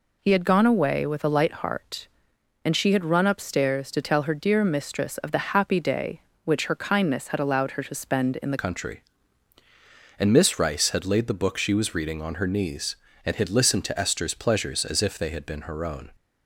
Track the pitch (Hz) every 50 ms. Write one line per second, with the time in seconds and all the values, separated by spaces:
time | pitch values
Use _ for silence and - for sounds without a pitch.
0 | _ _ _ _ _ 196 196 185 175 196 185 196 220 240 240 196 147 139 143 143
1 | 143 147 151 147 - 151 147 147 156 - - - - - - - _ _ - -
2 | - _ _ _ _ _ _ _ _ _ _ _ _ 156 160 - - 196 196 202
3 | 175 156 170 175 190 202 196 - - - - 147 139 135 135 135 135 - - 147
4 | - - 156 147 139 160 156 147 - 202 208 214 214 185 151 190 - - - -
5 | 143 - - - - 151 151 147 - - - 202 196 - 190 180 147 139 131 -
6 | - - - - _ _ _ _ _ 165 151 - - - 160 _ - - 202 202
7 | 196 156 127 - - - - 147 143 143 135 135 135 135 - - 135 - 151 -
8 | - _ 143 131 127 127 127 - - 139 139 131 - 92 87 - - - 53 -
9 | _ _ _ _ _ _ _ _ _ _ _ - _ _ _ _ _ - - -
10 | - - - - 98 101 110 151 190 - - - 82 80 76 76 - - - 104
11 | 85 95 98 110 117 117 110 87 98 92 - - - - 101 104 110 - - 85
12 | 78 78 78 78 78 80 80 87 101 92 95 104 98 82 71 - - - - _
13 | _ _ _ _ _ - - - 104 85 95 123 127 - - 98 - - - -
14 | 98 - - - 85 - - - - 120 110 101 - 67 67 - - - - -
15 | 104 98 - - 87 78 80 80 73 - 78 73 - - 78 76 85 82 73 69
16 | - - - _ _ _ _ _ _